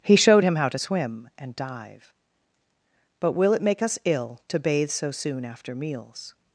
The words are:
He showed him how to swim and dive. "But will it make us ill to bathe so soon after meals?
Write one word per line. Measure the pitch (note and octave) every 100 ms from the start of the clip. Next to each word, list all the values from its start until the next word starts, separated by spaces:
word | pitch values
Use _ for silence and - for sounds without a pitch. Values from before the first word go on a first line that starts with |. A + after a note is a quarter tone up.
He | -
showed | G3+ - G#3+
him | F#3
how | D#3+ C3+
to | C3
swim | - F#3+ B2 A2+ A#2+ -
and | C3 A#2
dive. | C3 B2 G#2+ G#2 _ _ _ _ _ _ _ _ _ _ _ _
"But | E3+
will | E3+ G3
it | G#3+
make | G#3 G3+
us | A3+ -
ill | F3+ D3 A#2 A#2+ -
to | E3
bathe | D3+ D3 D3
so | - D3
soon | C#3 D3+ C3
after | A#2+ A#2 -
meals? | B2 D3+ C3 A2+ A2+ - _ _